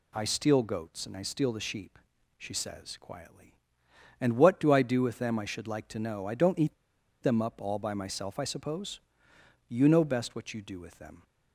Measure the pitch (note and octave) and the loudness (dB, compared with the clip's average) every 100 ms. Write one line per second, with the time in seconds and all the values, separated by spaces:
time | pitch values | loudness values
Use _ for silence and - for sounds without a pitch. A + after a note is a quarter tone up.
0 | _ A2 A2 - D3+ C#3 G#2 F#2+ D#2+ - | _ -6 -4 0 4 4 2 -8 -8 -14
1 | - G2 G2+ - C3+ A2 - A2+ F2 _ | -12 -10 -10 -2 -4 -2 -8 -10 -14 _
2 | _ _ _ _ - G#2+ - E2+ D#2+ - | _ _ _ _ -10 -8 -8 -12 -16 -18
3 | - F#2 D#2+ - - _ _ _ _ _ | -16 -18 -18 -20 -20 _ _ _ _ _
4 | - _ B2+ A#2 E3 F#3+ D3+ C#3 B2 B2+ | -20 _ -2 6 6 8 4 4 4 2
5 | B2 - A#2+ A2+ G#2 - A2 G#2+ - A2 | 0 -2 -4 -2 -4 -8 -8 -10 -10 -10
6 | A2 G#2 F#2+ A#2+ F3 F3+ D#3 _ _ _ | -8 -8 -8 2 2 4 0 _ _ _
7 | _ _ C#3 A2+ A2+ - G2+ G#2 G#2+ G2+ | _ _ 0 2 0 -6 -4 -4 -4 -6
8 | G2 - G2 - C#3 D3 C#3+ D#3+ G3+ - | -6 -8 -8 -8 -8 -8 -8 -8 -8 -14
9 | _ _ _ _ _ _ _ A#2 C#3+ E3 | _ _ _ _ _ _ _ 4 8 8
10 | D3+ B2 - A#2 - A2+ G2+ F#2 E2+ - | 4 -2 -4 -10 -10 -12 -10 -14 -14 -18
11 | D2+ E2 _ _ _ | -20 -20 _ _ _